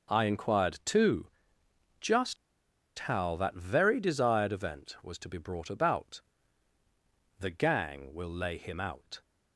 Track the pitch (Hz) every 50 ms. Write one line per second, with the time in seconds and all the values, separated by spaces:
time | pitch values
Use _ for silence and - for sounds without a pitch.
0 | _ - 104 110 110 104 104 - - - 107 101 92 87 - - _ - - 214
1 | 226 196 123 82 - - _ _ _ _ _ _ _ _ _ _ _ _ _ _
2 | - - 214 247 254 - - _ _ _ _ _ _ _ _ _ _ _ _ -
3 | - - 127 98 90 87 82 82 95 - - - 90 90 104 151 190 208 262 262
4 | 190 185 151 131 123 120 117 107 104 101 104 92 98 85 76 67 - - - -
5 | - - 87 - - 90 90 87 80 - 90 85 80 - 101 101 156 170 131 78
6 | - _ - - _ _ _ _ _ _ _ _ _ _ _ _ _ _ _ _
7 | _ _ _ _ _ _ _ _ 98 95 85 - 143 160 156 113 85 76 69 69
8 | 69 67 73 85 87 85 82 87 90 87 85 82 - - 82 87 98 92 71 65
9 | _ _ - - _ _ _ _ _ _ _